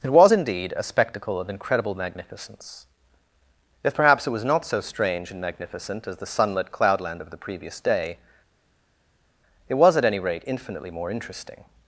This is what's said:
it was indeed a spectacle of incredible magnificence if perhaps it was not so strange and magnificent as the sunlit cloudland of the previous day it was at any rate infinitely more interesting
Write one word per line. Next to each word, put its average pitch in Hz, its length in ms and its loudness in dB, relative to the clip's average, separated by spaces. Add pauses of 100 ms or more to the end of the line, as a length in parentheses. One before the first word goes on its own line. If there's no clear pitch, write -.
it 131 80 -4
was 180 220 10
indeed 98 460 0
a 85 60 -4
spectacle 104 560 0
of 92 100 -6
incredible 104 440 -2
magnificence - 920 -12 (960)
if 139 120 0
perhaps 143 320 4
it 139 40 -2
was 113 140 -4
not 151 200 0
so 107 140 -2
strange 90 520 -4
and 95 100 -10
magnificent 90 680 -8
as 95 100 -8
the - 80 -12
sunlit 98 460 -2
cloudland 92 500 0
of 82 100 -14
the 85 60 -16
previous 85 440 -12
day 87 380 -2 (1500)
it 135 60 -2
was 160 220 6
at 131 80 2
any 104 140 2
rate 87 280 -4
infinitely 110 440 -8
more 85 200 -8
interesting - 540 -12 (240)